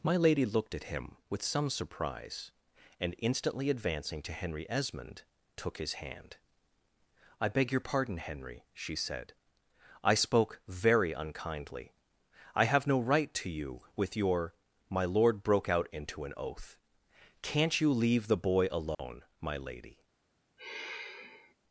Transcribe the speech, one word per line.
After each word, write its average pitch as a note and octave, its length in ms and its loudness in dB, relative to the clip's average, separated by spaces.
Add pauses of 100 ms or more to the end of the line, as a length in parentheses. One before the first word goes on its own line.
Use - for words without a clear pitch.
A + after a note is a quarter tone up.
My E3+ 140 2
lady D#3 280 6
looked A2 280 0
at D2+ 120 -6
him C2+ 320 -6 (120)
with - 140 -2
some C#3+ 260 0
surprise, C#2 800 -6 (500)
and F2+ 200 -2
instantly C3+ 500 0
advancing F#2 540 -2
to - 80 -8
Henry D#2+ 360 -6
Esmond, F#2+ 540 -6 (340)
took - 220 -6
his - 240 -6
hand. - 360 -12 (1000)
"I G#2+ 100 0
beg B2+ 220 2
your C3 100 2
pardon, B2+ 360 -2
Henry," C2 560 -10
she - 220 -8
said; - 380 -6 (680)
"I G#2+ 120 6
spoke - 520 4
very F#2+ 460 4
unkindly. D2+ 800 -6 (640)
I A2 80 6
have C3+ 240 2
no C3+ 120 4
right C3+ 360 2
to - 140 -4
you C#2+ 340 -6 (120)
with G2+ 220 -2
your" F2+ 380 2 (340)
My F#2 160 0
lord G#2 380 4
broke G2+ 260 4
out F2 220 2
into D2 340 -8
an C#2+ 100 -8
oath. - 440 -8 (640)
"Can't D#3 360 2
you D3+ 140 4
leave A#2 340 4
the G#2 100 4
boy F#2 340 4
alone, C#2+ 520 -4 (160)
my D2+ 180 -4
lady?" B1 440 -12 (1700)